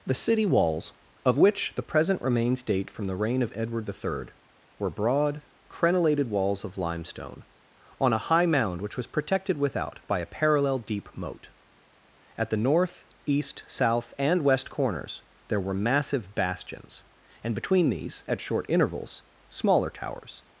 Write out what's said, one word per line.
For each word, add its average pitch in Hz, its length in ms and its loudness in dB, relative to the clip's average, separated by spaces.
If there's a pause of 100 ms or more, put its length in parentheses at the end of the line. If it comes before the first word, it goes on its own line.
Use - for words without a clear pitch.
The 131 120 0
city 220 320 2
Walls, 87 460 2 (300)
of 123 140 4
which 196 380 4
the - 80 -4
present 165 400 0
remains 123 400 2
date 95 260 0
from - 160 -6
the 95 100 -2
reign 117 280 0
of 113 120 -4
Edward 117 300 -4
the 104 80 -4
Third., 71 400 -6 (460)
were 101 100 0
broad, 143 540 0 (260)
crenellated 165 560 2
walls 101 380 0
of 95 160 -8
limestone, 82 680 -6 (540)
on 131 120 2
a 113 140 -2
high 170 220 4
mound 110 340 0
which 104 160 -6
was 123 80 -4
protected - 540 -2
without 113 480 -2
by 101 100 0
a 87 80 -2
parallel 143 540 2
deep 107 360 -6
moat. 85 340 -8 (840)
At 113 140 -2
the 110 80 0
north, 151 480 0 (220)
east, 143 400 -2
south, 117 500 0
and 160 240 2
west 135 300 2
corners 107 500 -2 (280)
there 104 120 2
were 98 260 0
massive 123 460 -2
bastions, - 720 -4 (400)
and 117 100 -2
between 170 380 2
these, - 360 -6
at 123 140 -2
short - 260 -2
intervals, 127 540 0 (280)
smaller 143 420 2
towers. - 500 -10 (200)